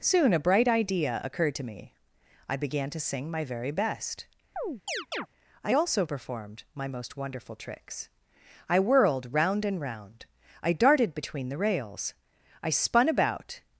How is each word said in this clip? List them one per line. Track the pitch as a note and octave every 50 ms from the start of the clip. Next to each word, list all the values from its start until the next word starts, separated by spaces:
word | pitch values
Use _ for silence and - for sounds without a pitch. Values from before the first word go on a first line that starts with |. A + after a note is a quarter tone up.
| -
Soon | - - F4+ D#4 A#3+ F#3
a | D#3
bright | C#3+ F3+ F#3 G#3+ B3
idea | B3+ A3+ A3+ A3 F#3 F#3+ F3+ D#3 C3 A#2+ - -
occurred | - - - E3 D3+ C3+
to | - B2+
me. | A#2 G#2 G#2 A#2 B2 _ _ _ _ _ _ _ _ _ _ _
I | - C#3
began | C3+ D3 C3 D3+ C#3+ C3+ C#3
to | - D#3+
sing | - - - B2+ C#3 D#3+
my | E3 D#3+ D#3
very | B2 B2 A#2 A#2+ C3+
best. | D3+ F3+ G#3+ G#3+ C#3+ - - - - - - _ _ _ _ _ _ F#5+ C5+ G4 C#4 F#3+ _ - D#5+ - - _ - F#4 G#3+ _ _ _ _ _ _ _
I | - G3
also | A#3+ C#4+ E4+ E4 - G#3+ F3
performed | D3+ D3 C3 - - B2+ A2+ G#2 G#2 G#2 - - _ _
my | C#3+ C3+
most | C#3 C3 B2 A#2+ - -
wonderful | C#3+ C#3 C3+ B2+ B2 - - A2+
tricks. | - - - G#2 - _ - - - - _ _ _ _ _ _ _ _ - - - -
I | - F3 F#3+
whirled | F#3+ G#3+ C4+ C#4 A3 E3+ C3+ C3 B2 A#2+
round | B2+ D3+ D#3+ F#3 G3+ G#3 G#3
and | G#3 G3 F3
round. | D3 B2+ A#2 G#2+ G#2 G2 A#2 A#2 - _ _ _ _ _ - -
I | - - E3+
darted | D3+ A3+ C4+ D4+ C#4 B3 F3 C#3+
between | D#3 - - - C#3+ B2+
the | B2+ C3+
rails. | D3+ G3 A3 G3+ D3 A#2 G#2 G2 - - - - _ _ _ _ _ _ _ - -
I | - D#3+
spun | D#3 - - - - A#3 B3+
about. | D#4 C4+ G#3+ D#3 B2 G#2 - - - - - _ _ _